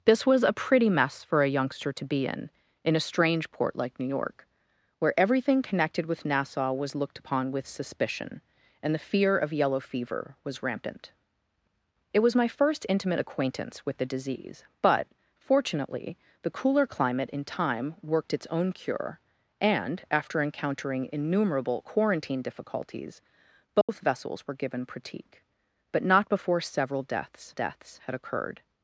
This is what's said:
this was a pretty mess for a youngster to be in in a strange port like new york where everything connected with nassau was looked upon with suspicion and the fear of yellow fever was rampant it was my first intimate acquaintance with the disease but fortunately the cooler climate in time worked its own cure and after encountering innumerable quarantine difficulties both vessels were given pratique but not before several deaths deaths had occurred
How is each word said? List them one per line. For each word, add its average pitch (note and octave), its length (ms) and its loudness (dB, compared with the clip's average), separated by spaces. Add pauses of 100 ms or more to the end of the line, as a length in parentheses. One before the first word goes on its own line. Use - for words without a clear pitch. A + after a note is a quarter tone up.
this A3 200 6
was C4 180 6
a A3 100 4
pretty A#3+ 360 4
mess C#3+ 340 2
for D3+ 200 2
a C#3 60 4
youngster C3+ 440 -2
to - 120 -8
be C3+ 200 0
in - 240 -6 (340)
in D#3+ 120 2
a D#3 140 -2
strange E3 420 2
port - 240 -4
like B2 240 -6
new B2+ 80 -2
york - 400 -6 (500)
where D#3 180 2
everything C4 460 4
connected E3 460 0
with E3 180 -4
nassau C#3 460 0
was C3+ 240 -4
looked C#3+ 240 -4
upon C3 340 -2
with C3+ 160 -4
suspicion - 720 -6 (420)
and D3+ 120 0
the D#3 120 -6
fear G3 300 2
of D3+ 160 0
yellow C#3 280 0
fever A#2+ 600 -8
was C#3 200 -8
rampant - 500 -6 (1000)
it G#3 60 6
was A3+ 140 4
my A#3+ 140 4
first D4 400 0
intimate F#3+ 320 0
acquaintance - 640 -4
with C#3 140 -6
the C3+ 80 -2
disease C3 580 -8 (160)
but F3 260 4 (300)
fortunately - 800 -2 (280)
the D3 60 0
cooler C4+ 360 2
climate B2+ 440 0
in C#3+ 140 -6
time C#3+ 580 -2
worked D#3 300 -2
its - 140 -4
own F3 260 0
cure - 480 -6 (400)
and D#3+ 500 0
after D3+ 300 0
encountering C#3 720 -4
innumerable D3+ 720 0
quarantine E3 600 0
difficulties - 800 -10 (540)
both G#3 260 2
vessels - 480 -2
were C#3+ 60 -8
given B2+ 320 -6
pratique - 580 -16 (480)
but - 120 0
not F#3+ 260 4
before F3 320 0
several C#3 400 -2
deaths - 520 -8
deaths - 540 -8
had - 80 -6
occurred - 480 -6 (220)